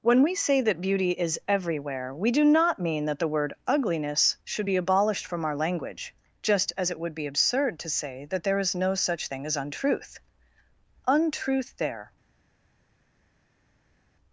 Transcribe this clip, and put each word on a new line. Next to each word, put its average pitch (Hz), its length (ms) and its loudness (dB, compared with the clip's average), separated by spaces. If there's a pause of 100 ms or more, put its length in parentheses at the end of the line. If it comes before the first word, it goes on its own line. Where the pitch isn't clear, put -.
When 240 200 6
we 349 100 4
say 277 280 2
that 214 200 2
beauty 190 300 2
is 175 360 -2
everywhere 143 680 -2
we 196 160 2
do 294 140 4
not 320 340 4
mean 156 280 0
that 147 120 -2
the 165 80 2
word 147 260 0 (140)
ugliness 165 760 0
should - 200 -4
be 190 140 0
abolished 185 480 2
from 170 180 -4
our 151 120 -2
language, 151 600 -4 (280)
just 208 340 2
as 190 140 -2
it - 80 -8
would 165 160 -6
be 151 100 -6
absurd 202 540 -2
to 170 100 -8
say 139 360 -6
that 175 180 -4
there 196 160 2
is 180 160 -2
no 185 180 0
such 185 360 -4
thing 135 200 -6
as 151 80 -2
untruth. 147 640 -2 (880)
Untruth 269 720 0
there 117 340 -6 (2250)